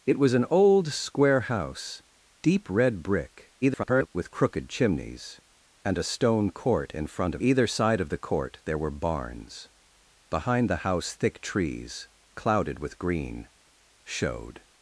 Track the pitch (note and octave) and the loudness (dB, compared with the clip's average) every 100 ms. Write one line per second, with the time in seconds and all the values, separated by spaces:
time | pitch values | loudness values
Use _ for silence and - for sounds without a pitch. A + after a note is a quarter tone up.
0 | - B2+ C#3 B2 B2 F3 G3+ G3 D#3+ - | 0 4 4 4 4 6 8 6 4 -6
1 | - - C#3 C3+ A2 A2+ C#2 C2 - - | -6 2 4 4 2 -2 -2 -8 -12 -14
2 | _ _ _ _ D#3+ G3 - F#2+ B2+ G2+ | _ _ _ _ 0 0 0 2 2 0
3 | D#2+ F#2+ C2+ - - _ C3+ B2+ G2+ B2+ | 0 -2 -2 -14 -20 _ 0 0 0 0
4 | C#3+ F2 - - C3 - C2 - A#2 D2 | 2 -4 -6 0 0 0 -8 0 2 2
5 | A1+ A#1+ - - _ _ _ _ G2+ F2 | -4 -14 -16 -18 _ _ _ _ -2 -2
6 | E2 - A#2+ A2 G2+ - C3 F#2+ C#2 D#2 | -2 0 2 4 0 0 0 0 -2 -6
7 | D#2 - F2+ - A#2 C3 A2+ - A2 A2 | -8 -2 -4 0 2 2 2 2 0 2
8 | D#2 E2+ - E2 C2 - - D#2 D#2 D2 | -2 -6 -2 -4 -4 -8 -6 -4 -4 -2
9 | E2 D#2 A#1+ A#1 G#1 - - _ _ _ | -2 -2 -6 -12 -16 -18 -20 _ _ _
10 | _ _ _ D#2+ B2 B2 A2+ E2+ G2 F2+ | _ _ _ -4 0 0 0 0 -2 -2
11 | - - A2+ - - G#2+ E2 A#1+ A#1+ - | -4 -2 -4 -2 -4 -2 -2 -4 -12 -14
12 | - _ _ - A#2 G#2+ D2+ B1+ C#2+ - | -16 _ _ -6 0 0 0 -4 -8 -6
13 | F2+ E2+ B1+ A#1 A1 _ _ _ _ _ | -2 -2 -4 -10 -14 _ _ _ _ _
14 | - - D#2 A#1 A1+ - _ _ | -12 -4 -4 -6 -12 -18 _ _